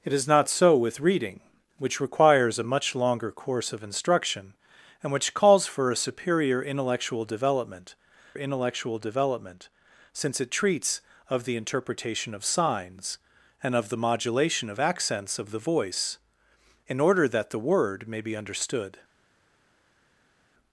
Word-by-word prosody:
It -, -, -4 dB
is 140 Hz, -1 st, +1 dB
not 150 Hz, -2 st, +6 dB
so 180 Hz, -2 st, +7 dB
with 115 Hz, +1 st, 0 dB
reading, 170 Hz, -, 0 dB, 0.4 s
which 130 Hz, -, -3 dB
requires 135 Hz, -4 st, +5 dB
a 115 Hz, -, -2 dB
much 135 Hz, +5 st, -1 dB
longer 120 Hz, -3 st, 0 dB
course 125 Hz, -1 st, -4 dB
of 110 Hz, -, -10 dB
instruction, 105 Hz, -, 0 dB, 0.5 s
and 150 Hz, -2 st, -4 dB
which 140 Hz, -, 0 dB
calls 200 Hz, -2 st, +8 dB
for 130 Hz, -2 st, -1 dB
a -, -, -2 dB
superior 145 Hz, -, 0 dB
intellectual 130 Hz, -3 st, -3 dB
development 110 Hz, -5 st, -3 dB, 0.4 s
intellectual 125 Hz, -4 st, -4 dB
development, 110 Hz, -5 st, -4 dB, 0.5 s
since -, -, -3 dB
it -, -, -4 dB
treats -, -, +1 dB, 0.3 s
of 130 Hz, -2 st, -2 dB
the 125 Hz, -1 st, -3 dB
interpretation 115 Hz, -1 st, -4 dB
of 100 Hz, 0 st, -11 dB
signs, 100 Hz, -, -1 dB, 0.4 s
and 130 Hz, -2 st, -3 dB
of 120 Hz, -3 st, 0 dB
the 125 Hz, -, -4 dB
modulation 120 Hz, +3 st, 0 dB
of 100 Hz, -, -11 dB
accents 100 Hz, -1 st, -1 dB
of 105 Hz, -, -10 dB
the 110 Hz, -, -6 dB
voice, 110 Hz, -, -1 dB, 0.7 s
in 130 Hz, +1 st, -5 dB
order 180 Hz, 0 st, +5 dB
that 115 Hz, -4 st, -2 dB
the -, -, -4 dB
word 120 Hz, -, 0 dB
may 110 Hz, -1 st, -7 dB
be 110 Hz, 0 st, -7 dB
understood. 100 Hz, -2 st, -5 dB
125 Hz, 140 wpm, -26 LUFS, 110-140 Hz, 0.7 s, calls